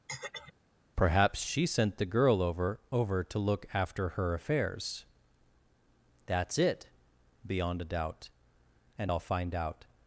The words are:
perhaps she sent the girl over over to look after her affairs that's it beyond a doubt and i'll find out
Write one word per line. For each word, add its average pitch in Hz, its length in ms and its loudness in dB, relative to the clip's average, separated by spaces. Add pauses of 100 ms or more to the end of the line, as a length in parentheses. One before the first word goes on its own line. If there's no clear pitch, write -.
(960)
perhaps 95 480 4
she - 220 0
sent 107 320 0
the 104 80 0
girl 113 360 4
over 90 380 0 (100)
over 101 320 0
to - 160 -6
look 101 360 0
after 95 360 -2
her 87 240 -2
affairs 95 720 -4 (1200)
that's 90 320 0
it - 300 0 (580)
beyond 87 360 -2
a 85 40 -6
doubt 82 440 -6 (680)
and 98 140 -2
i'll 85 100 0
find 90 360 -2
out 82 320 -6 (200)